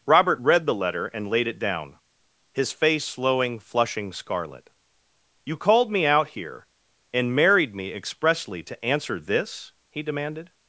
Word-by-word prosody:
Robert -, -, +6 dB
read 160 Hz, +6 st, +4 dB
the -, -, +2 dB
letter 90 Hz, -3 st, -3 dB
and 105 Hz, -3 st, -8 dB
laid 115 Hz, +1 st, +2 dB
it 115 Hz, -, -6 dB
down, 80 Hz, -8 st, -4 dB, 0.6 s
his 135 Hz, -3 st, -1 dB
face 155 Hz, -1 st, +2 dB
slowing 130 Hz, -2 st, -1 dB
flushing 110 Hz, -3 st, -2 dB
scarlet. 90 Hz, -, -7 dB, 0.7 s
"You 155 Hz, +2 st, -6 dB
called 220 Hz, +5 st, +4 dB
me 190 Hz, -7 st, +2 dB
out 150 Hz, +1 st, +4 dB
here, -, -, -12 dB, 0.4 s
and 125 Hz, 0 st, 0 dB
married 160 Hz, -, +5 dB
me 95 Hz, 0 st, -7 dB
expressly 160 Hz, -, -2 dB
to -, -, -13 dB
answer 140 Hz, -4 st, -1 dB
this?" 75 Hz, -, -3 dB, 0.2 s
he 150 Hz, -, -7 dB
demanded. 155 Hz, +3 st, -6 dB
130 Hz, 150 wpm, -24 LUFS, 110-155 Hz, 0.7 s, Robert